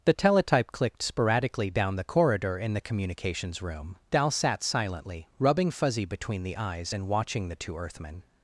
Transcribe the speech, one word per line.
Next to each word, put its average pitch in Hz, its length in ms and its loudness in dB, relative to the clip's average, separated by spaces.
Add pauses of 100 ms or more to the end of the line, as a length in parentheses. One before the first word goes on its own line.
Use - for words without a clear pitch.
The 165 80 6
teletype 185 580 4
clicked - 320 -2
sporadically 117 640 2
down 95 260 0
the 92 80 -4
corridor 104 540 2
in 107 160 -2
the 104 80 0
communications 92 800 -4
room. 82 360 -8 (120)
Dal 147 220 2
sat 127 320 0
silently, 92 640 -4 (100)
rubbing 156 320 4
Fuzzy 117 360 0
between 98 360 -4
the 92 160 -6
eyes 87 380 -4
and 98 140 -4
watching 104 420 -2
the 82 60 -6
two - 200 -8
Earthmen. 82 480 -10 (200)